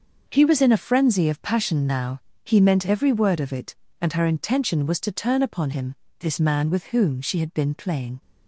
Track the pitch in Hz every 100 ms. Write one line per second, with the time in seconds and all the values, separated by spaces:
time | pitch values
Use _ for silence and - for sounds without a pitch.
0 | _ _ _ 277 294 294 269 220 - 254
1 | 269 190 156 151 - 226 - 151 139 135
2 | 127 131 - - - 214 190 190 185 202
3 | 285 220 208 165 139 131 - - - _
4 | 170 165 165 160 - 269 254 156 143 175
5 | - - 240 262 262 - 147 135 127 -
6 | - _ 170 - 156 147 156 180 - 240
7 | 185 131 - 175 160 - 143 147 190 147
8 | 123 127 _ _